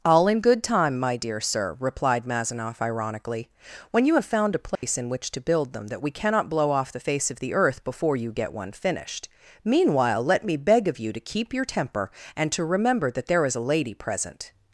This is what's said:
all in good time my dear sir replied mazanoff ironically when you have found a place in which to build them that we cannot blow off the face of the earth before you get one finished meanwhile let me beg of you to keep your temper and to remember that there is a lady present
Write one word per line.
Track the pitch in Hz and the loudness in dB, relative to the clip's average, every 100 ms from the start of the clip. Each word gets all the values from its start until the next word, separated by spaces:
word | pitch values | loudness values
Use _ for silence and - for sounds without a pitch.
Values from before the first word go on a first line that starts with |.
all | 165 165 190 | 8 6 6
in | 220 | 4
good | 233 240 | 4 4
time | 233 220 156 127 | 2 2 2 2
my | 127 | -2
dear | 123 117 107 | -2 -4 -4
sir | - 117 95 98 | -2 -2 -2 -2
replied | 131 - 135 120 | -4 0 0 0
mazanoff | 123 120 113 117 113 117 | 0 -4 -2 -4 -8 -4
ironically | 113 113 110 107 - 117 117 _ - - - | -4 -2 -4 -6 -6 -6 -8 _ -20 -20 -2
when | 226 | 2
you | 269 | 4
have | 330 | 2
found | - 220 214 | 2 0 0
a | 196 - | -2 -4
place | - - - | -6 -4 -4
in | 120 | -4
which | 127 - | -6 -6
to | 131 | -6
build | 123 165 135 | 0 0 0
them | 120 104 | -8 -8
that | 107 | -6
we | 147 | -6
cannot | - 214 220 156 | -2 0 0 0
blow | 160 147 | 0 2
off | 139 131 | 2 -2
the | 123 | -6
face | - 143 - | -4 -2 -2
of | 123 | -6
the | 131 | -2
earth | 117 165 127 | 2 2 0
before | - - 165 | -8 -2 0
you | 131 113 | 0 -2
get | 110 110 | -4 -4
one | 107 95 | -6 -10
finished | - 190 135 - - - _ - - | -4 -4 -4 -8 -12 -14 _ -20 -8
meanwhile | 214 294 359 143 120 107 | 0 4 4 4 4 2
let | 131 185 | 2 0
me | 208 151 | 0 -2
beg | 147 233 185 | 4 4 4
of | 127 | -4
you | 110 | -6
to | 107 | -6
keep | - 208 226 | -6 -6 -4
your | 262 | -4
temper | 262 202 135 104 95 - - | -4 -4 -2 -4 -6 -8 -14
and | - 156 | -4 -2
to | - | -2
remember | 165 185 233 247 139 | 0 2 2 2 0
that | 127 - | -4 0
there | 247 | 2
is | 139 120 | 2 0
a | 120 | 0
lady | 156 123 | 0 0
present | 98 - 101 87 - - _ _ | -6 -6 -4 -6 -10 -18 _ _